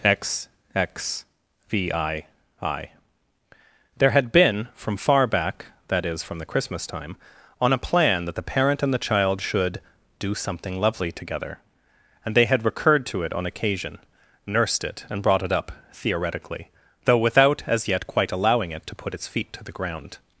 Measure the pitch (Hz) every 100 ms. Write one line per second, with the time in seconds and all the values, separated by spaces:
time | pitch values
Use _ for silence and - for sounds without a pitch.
0 | 104 101 - - - _ _ 95 92 -
1 | - - - _ _ _ _ 104 90 82
2 | 78 78 - _ _ _ 82 73 - _
3 | _ _ _ _ _ _ _ _ _ _
4 | 135 131 123 165 160 101 117 - - 101
5 | - 139 123 95 82 - - _ - 92
6 | 85 82 - 82 80 143 - 87 - 87
7 | 76 90 - - - _ 127 131 - 175
8 | 147 90 85 87 - 139 135 143 139 127
9 | - 104 95 95 - 104 92 90 _ _
10 | _ _ 98 104 - 87 92 92 107 -
11 | 87 - 82 78 - 78 _ _ _ _
12 | _ _ 113 110 113 127 110 - 156 147
13 | 123 95 82 90 90 - 110 95 80 82
14 | _ _ _ _ - 107 113 - 80 -
15 | - 101 101 95 92 90 - - _ -
16 | 117 87 85 82 - - - _ _ _
17 | - 120 113 139 139 147 - 117 - 92
18 | - - 98 92 104 120 87 78 - -
19 | - - - 120 - - - - 90 80
20 | 71 - _ _